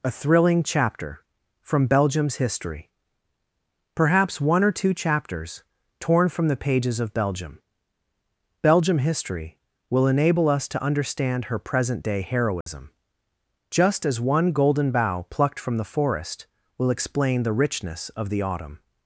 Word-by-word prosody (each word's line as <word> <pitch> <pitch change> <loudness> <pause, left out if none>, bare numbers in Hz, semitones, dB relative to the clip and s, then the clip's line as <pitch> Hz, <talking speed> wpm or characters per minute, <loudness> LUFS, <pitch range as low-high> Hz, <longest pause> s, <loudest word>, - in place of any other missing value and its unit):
A 130 - -1
THRILLING 170 +6 +3
CHAPTER 140 -6 -2 0.4
FROM 145 -3 +1
BELGIUM'S 140 +1 +2
HISTORY 85 - -4 1.0
Perhaps 180 +1 +2
one 170 +6 +3
or 205 - +5
two 190 -2 0
chapters 150 - -3 0.4
torn 170 +2 +3
from 165 0 -1
the 145 -3 0
pages 125 -3 -1
of 115 -2 -4
Belgium 95 -8 -4 1.0
Belgium 165 +2 +5
history 95 - -3 0.3
will 130 +1 +3
enable 155 +4 +3
us 140 -2 0
to - - -5
understand 135 -3 -2
her 115 -3 -4
present 125 -3 -2
day 100 -3 -3
heroism, 90 - -4 0.8
just 185 +3 +2
as 140 -7 -1
one 155 +8 +2
golden 145 -1 +2
bough 95 -8 -1
plucked 145 -1 0
from 120 -2 -4
the 110 - -3
forest 125 - -3 0.3
will 125 0 +1
explain 130 0 -1
the 115 -2 -1
richness 100 - -2
of 110 -2 -7
the 100 0 -2
autumn. 85 -6 -7
130 Hz, 140 wpm, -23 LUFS, 110-150 Hz, 1.0 s, or